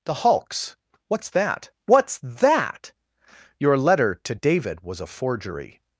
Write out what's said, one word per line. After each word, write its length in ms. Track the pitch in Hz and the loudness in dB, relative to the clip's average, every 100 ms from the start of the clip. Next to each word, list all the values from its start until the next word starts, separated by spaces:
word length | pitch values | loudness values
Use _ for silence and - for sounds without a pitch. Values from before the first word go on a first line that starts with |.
"The 100 | - | -6
hulks! 600 | 147 240 202 - - - _ _ _ _ | 0 2 2 -2 -12 -12 _ _ _ _
What's 200 | 220 - | -6 -2
that? 400 | 180 202 - - _ - | -2 -2 -6 -12 _ 4
What's 340 | 262 262 - | 4 4 -10
that?" 720 | 127 117 269 311 127 - - _ _ _ _ - _ _ | -12 0 2 2 -2 -10 -20 _ _ _ _ -20 _ _
"Your 180 | 143 135 | 2 2
letter 360 | 143 185 113 | 4 4 2
to 220 | 87 - | -2 -10
David 480 | 113 147 170 110 78 | -2 0 0 -2 -10
was 180 | 90 90 | -10 -10
a 60 | 80 | -12
forgery. 760 | - 131 120 98 76 60 _ _ | -6 -6 -6 -8 -10 -12 _ _